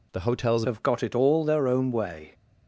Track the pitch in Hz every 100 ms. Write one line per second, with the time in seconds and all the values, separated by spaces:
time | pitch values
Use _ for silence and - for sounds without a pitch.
0 | _ 95 95 123 117 117 113 107 - 120
1 | 113 120 135 160 151 151 131 127 131 117
2 | 95 80 78 _ _ _